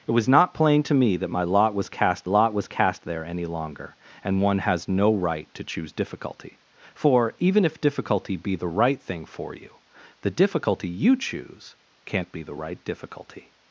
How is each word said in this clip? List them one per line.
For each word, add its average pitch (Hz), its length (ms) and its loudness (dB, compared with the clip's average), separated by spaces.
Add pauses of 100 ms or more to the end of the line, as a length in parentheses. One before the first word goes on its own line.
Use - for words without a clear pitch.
It - 40 -2
was 117 160 2
not 147 260 4
plain 151 300 4
to - 100 0
me 127 240 4
that 85 120 -4
my 90 140 -2
lot 101 300 2
was 101 160 -4
cast 92 380 -2
lot 104 300 2
was 104 160 -4
cast - 360 0
there 82 220 -6
any 87 200 -6
longer, 78 500 -10 (280)
and 95 180 0
one 98 180 2
has 90 280 -2
no 101 260 2
right 82 400 -4
to - 100 -12
choose - 280 -10
difficulty; - 680 -10 (340)
for, 123 440 2
even 190 280 2
if - 160 -4
difficulty 107 540 -2
be 95 200 -4
the 87 120 -6
right 117 340 0
thing 85 240 -8
for 76 300 -12
you, - 240 -20 (420)
the 101 80 -2
difficulty 104 580 0
you 101 280 2
choose - 600 -12 (300)
can't 92 260 -4
be 82 120 -10
the 73 120 -10
right 78 300 -8
difficulty. - 680 -12 (180)